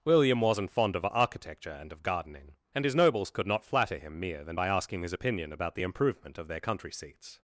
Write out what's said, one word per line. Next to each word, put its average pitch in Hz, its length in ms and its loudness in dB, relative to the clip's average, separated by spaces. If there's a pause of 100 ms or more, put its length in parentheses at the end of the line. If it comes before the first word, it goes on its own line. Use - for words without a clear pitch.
William 135 380 6
wasn't 107 300 4
fond 104 240 2
of 87 100 -2
architecture 101 640 -2
and 76 220 -10
of 78 100 -14
gardening; 76 540 -6 (180)
and 139 120 -2
his 135 100 0
nobles 143 340 4
could 95 180 -4
not 104 160 0
flatter 110 360 0
him 76 200 -12
mere 85 240 -6
than 82 140 -8
by 90 120 0
asking 95 360 -2
his 87 100 -4
opinion 90 400 -4
about 82 240 -6
the - 80 -4
improvement 92 560 -2
of 80 100 -10
their 80 120 -8
country 95 320 -6
seats. - 480 -16 (200)